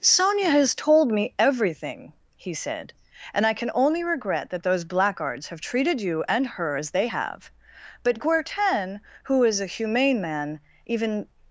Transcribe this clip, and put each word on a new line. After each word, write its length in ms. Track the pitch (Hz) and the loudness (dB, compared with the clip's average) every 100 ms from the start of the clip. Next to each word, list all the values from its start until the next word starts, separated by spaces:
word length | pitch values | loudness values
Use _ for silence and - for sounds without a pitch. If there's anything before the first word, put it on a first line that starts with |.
"Sonia 460 | - - 381 415 381 | 4 4 2 2 4
has 240 | 294 269 | 4 4
told 380 | - - 311 277 | 0 6 6 6
me 200 | 214 208 - | 2 -2 2
everything," 720 | 240 254 202 156 147 117 123 - _ | 2 4 -2 -2 -8 -10 -16 -20 _
he 200 | _ 185 | _ -8
said; 360 | 156 143 101 82 _ _ - - | -6 -6 -8 -10 _ _ -20 -6
"and 100 | - | 0
I 80 | 220 | 0
can 160 | 220 240 | 0 -2
only 280 | - 277 330 | 2 2 2
regret 460 | 339 320 208 160 - | -2 -4 -2 -4 -4
that 140 | 175 | -4
those 200 | 185 180 | 0 -2
blackguards 680 | 165 180 202 190 147 123 - | 0 0 0 0 -6 -6 -10
have 120 | 165 | -12
treated 400 | - 247 277 277 | -4 -2 0 -2
you 220 | 196 160 - | -2 -2 0
and 200 | 220 254 | -2 -2
her 300 | - 160 143 | -4 -4 -4
as 160 | 151 | -2
they 160 | 185 | -2
have. 440 | 233 170 101 - - _ - - - - | -2 -4 -6 -8 -18 _ -20 -20 -20 -4
But 160 | 240 233 | -2 0
Guertin, 800 | 294 330 302 - 403 247 185 202 - - | 0 0 -2 -2 0 0 -2 -8 -14 -20
who 200 | - 269 | 0 4
is 160 | 240 202 | 4 2
a 60 | |
humane 560 | 190 - 220 233 277 247 | -4 -4 0 2 4 2
man, 380 | 170 151 147 151 _ _ | 0 -2 -4 -8 _ _
even 420 | - 233 220 214 - _ - | -6 -2 0 -2 -6 _ -20